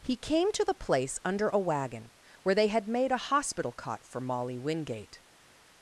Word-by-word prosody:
He 255 - -1
came 325 - +2
to 420 0 +2
the 385 - +2
place 135 - 0
under 200 +4 +1
a 205 - +3
wagon 135 - -2 0.3
where 190 +1 +4
they 215 +1 +6
had 220 0 0
made 250 +3 +1
a 255 - +4
hospital 275 - 0
cot 115 -2 -8
for 120 - -9
Molly 125 0 -4
Wingate. 140 -6 -5
185 Hz, 185 wpm, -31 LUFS, -, 0.3 s, they